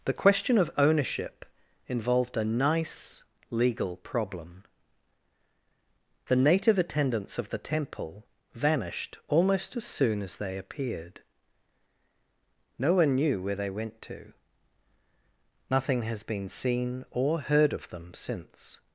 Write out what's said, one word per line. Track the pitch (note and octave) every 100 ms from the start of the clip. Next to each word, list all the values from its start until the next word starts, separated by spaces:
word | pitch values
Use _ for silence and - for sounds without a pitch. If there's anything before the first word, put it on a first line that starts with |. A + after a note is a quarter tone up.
The | -
question | - G3 G3 - A#3
of | D#3+ -
ownership | C#3+ D#3+ B2+ - F2+ _ - _ _ _ -
involved | B2 A2 B2 B2
a | A#2
nice | A2 A#2 C#3+ E3 D#3+ - - - _ _ _
legal | A#2 B2 A2+ G2 F2+
problem. | - B2 G2+ F#2 E2 F2+ - _ _ _ _ _ _ _ _ _ _ _ _ _ _ _
The | -
native | B2+ C#3 F#3+ - G3
attendants | E3+ D3+ C#3 A2+ G2 -
of | G2+
the | A2
temple | - D#3 D3 - E2 F#2+ - _ _
vanished | A2+ C#3+ D3+ F2 - - - -
almost | D3+ F#3+ F#3+ - A#3+
as |
soon | - - B2 G#2
as | G2 -
they | G2 F#2+
appeared. | - - C3 F2+ E2+ - _ _ _ _ _ _ _ _ _ _ _ _ _ _ _ -
No | C3+
one | F#3+ D3+ C3
knew | D#3 G2+
where | F#2+ G2
they | G2+
went | G2 A2 -
to. | - F2 E2 _ _ _ _ _ _ _ _ _ _ _ _ _ _
Nothing | C3 - B2
has | A2 A2
been | - G#2 G2
seen | - B2+ B2 B2 B2+ -
or | A#2+ C3+ D#3+
heard | - D3 D3+
of | G2 -
them | F2 E2+
since. | - - G#2 E2 - - - _